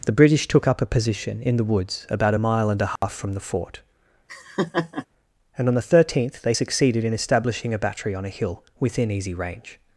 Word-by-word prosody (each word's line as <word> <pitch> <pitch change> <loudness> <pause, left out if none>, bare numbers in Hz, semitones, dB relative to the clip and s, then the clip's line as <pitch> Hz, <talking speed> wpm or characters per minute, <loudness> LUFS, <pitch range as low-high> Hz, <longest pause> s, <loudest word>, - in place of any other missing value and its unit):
The - - +3
British 150 +5 +6
took 150 -3 +4
up 130 - +2
a - - +1
position 110 -1 -2
in 125 -1 +1
the 115 - +2
woods 100 -3 -2
about 105 0 +2
a 105 - +2
mile 115 0 +1
and 105 0 -1
a 100 - +2
half 100 +1 -3
from 100 -1 -7
the 100 - -6
fort; - - -6 1.8
and 125 - -1
on 125 - +3
the 125 - +1
thirteenth 150 -3 +3
they 115 - +1
succeeded 115 0 +2
in 115 - 0
establishing 115 +1 0
a 110 - -2
battery 105 +1 -4
on 95 0 -7
a 95 -1 -9
hill - - -6
within 120 -2 0
easy 95 -2 -4
range. 90 -1 -9
110 Hz, 205 wpm, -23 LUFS, 100-125 Hz, 1.8 s, British